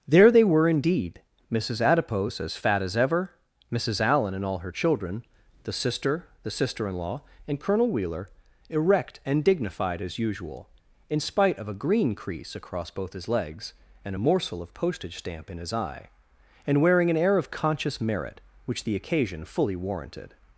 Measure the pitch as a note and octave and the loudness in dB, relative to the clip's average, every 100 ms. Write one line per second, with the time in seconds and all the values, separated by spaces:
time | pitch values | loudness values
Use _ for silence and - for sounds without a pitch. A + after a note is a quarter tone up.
0 | - D#3+ A3 A#3 G#3+ D#3 E3 D#3+ D#3+ F3+ | 6 8 10 8 8 6 6 4 2 0
1 | F2 - _ _ _ A2+ - A2 A#2 E3 | -2 -10 _ _ _ -2 -2 2 4 4
2 | - G#2 G#2 - E2 - A2 G2+ F#2+ G#2 | 2 -2 -2 -4 -8 -2 0 2 0 0
3 | C3+ E3+ F#3 _ _ _ _ A#2+ - G#2 | 2 0 -2 _ _ _ _ -4 -2 0
4 | A2+ C#3+ G2+ F#2+ G2 F#2 F#2 - E3+ B2+ | 2 2 2 -2 -2 -4 -6 -2 0 0
5 | F2+ G#2 - _ _ _ - - B2 - | -2 -6 -10 _ _ _ -10 -4 -4 -2
6 | C3+ D#3+ - - A2 - B2+ - G#2 F2+ | -4 -4 -8 -12 -10 -4 -4 -2 -4 -4
7 | F2 C3 - - - C#3+ - G#3 A#3+ C#3 | -4 -6 -10 -18 -8 -6 0 0 2 0
8 | F2+ E2 G2 - _ _ - D#3 E3 G3 | -2 -6 -10 -16 _ _ -6 -2 2 2
9 | - - C3+ D3 D#3+ F3+ G2+ - F#2 F2 | 0 -10 -2 2 4 2 -2 -2 -2 -2
10 | F#2 G2 A2+ G2+ E2 B1+ - - _ _ | -6 -2 -4 -4 -8 -12 -16 -20 _ _
11 | _ D3+ - - G3 - G#2 G2+ C#3+ A3+ | _ -4 -2 2 2 0 -6 -6 0 2
12 | D3+ G2 - E2+ - F#2+ - F2+ E2+ - | 2 -2 -6 -8 -10 -14 -8 -8 -6 -8
13 | F#2 F#2+ - E2+ D#2 E2+ - - - - | -8 -8 -2 -2 -2 -10 -16 -18 -20 -14
14 | G2+ F#2+ A#2+ F3+ - F2 F2 - F3 - | -8 -2 2 0 -2 -8 -10 -4 -6 -4
15 | G#2+ - F#2+ D#2+ D#2 E2+ F2 A#2 F2+ C2 | -12 -10 -10 -10 -10 -12 -6 -6 -6 -10
16 | - _ _ _ _ _ - C#3+ E3+ F3+ | -18 _ _ _ _ _ 0 4 4 4
17 | F3 D#3+ F3+ G3 D3 - D#3 D#3 D3 - | 4 2 4 2 0 -2 -2 0 -4 -4
18 | A2+ G2 B1 - - - - A#2+ - G2 | -2 -2 -4 -12 -20 -14 -8 -6 -2 -4
19 | - E3 G#2+ E2 D#2+ - B2 F#2 F#2 F#2 | -2 -2 0 -4 -8 -2 0 -2 -4 -6
20 | C2+ - G1+ _ _ | -8 -14 -16 _ _